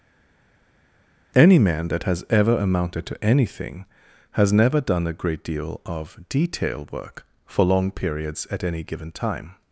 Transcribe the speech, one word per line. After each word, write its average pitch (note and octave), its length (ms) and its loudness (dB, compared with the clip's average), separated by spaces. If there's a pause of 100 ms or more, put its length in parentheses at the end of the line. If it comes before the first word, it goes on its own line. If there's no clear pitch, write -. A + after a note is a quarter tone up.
(1300)
Any E3+ 220 8
man E2+ 300 2
that E2+ 160 -2
has F2+ 260 -2
ever G#2+ 300 2
amounted F2+ 480 -2
to - 160 -8
anything G#2 640 -2 (480)
has G2+ 200 2
never A#2+ 260 4
done F2 280 0
a E2 60 -4
great D#2+ 300 -4
deal D#2+ 400 -6
of D#2+ 360 -10 (100)
detail D#2 640 -4
work - 340 -12 (220)
for - 180 2
long F#2 240 2
periods D#2 640 -6
at G2 120 -6
any E2+ 200 -4
given E2 280 -10
time. F2 440 -8 (160)